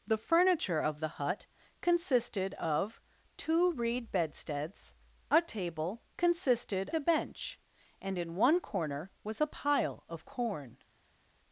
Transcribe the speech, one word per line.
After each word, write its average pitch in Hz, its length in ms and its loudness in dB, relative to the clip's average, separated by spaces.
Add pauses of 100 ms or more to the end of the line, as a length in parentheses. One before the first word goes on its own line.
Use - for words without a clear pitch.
The 220 100 2
furniture 339 600 2
of 147 200 0
the 156 200 -4
hut 151 260 -2 (340)
consisted 247 760 2
of 170 440 -2 (380)
two 339 360 2
reed 240 380 -2
bedsteads, 156 840 -4 (340)
a 320 120 6
table, 175 600 -4 (140)
consisted 254 800 0
a 320 80 0
bench, - 600 -2 (420)
and 190 160 -2
in 170 180 -4
one 285 240 4
corner 160 520 -4 (120)
was 214 160 -6
a 302 140 0
pile 202 560 0
of 165 160 -8
corn. 156 540 -6 (720)